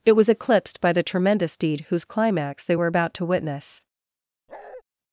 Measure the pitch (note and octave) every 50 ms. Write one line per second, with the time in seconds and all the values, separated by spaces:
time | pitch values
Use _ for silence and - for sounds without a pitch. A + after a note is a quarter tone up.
0 | _ A3+ A3 A3 G#3 A3 A3+ _ - - A#3 F#3+ - - - - - F3 E3+ F3
1 | E3+ - - F3+ F3+ G3 G#3 G3+ F3+ D#3 - _ - D#3 D3+ C#3+ D#3 - F3+ E3+
2 | - _ - A3 A3 A3+ G3 E3 C#3+ C#3+ C#3 - - - F3 E3+ F3 E3+ E3+ F3
3 | E3+ E3 - - F3 E3 F#3 - - D#3 C#3 C#3+ - - - - _ _ _ _
4 | _ _ _ _ _ _ _ _ _ _ - - - - - B4+ _ _ _ _
5 | _ _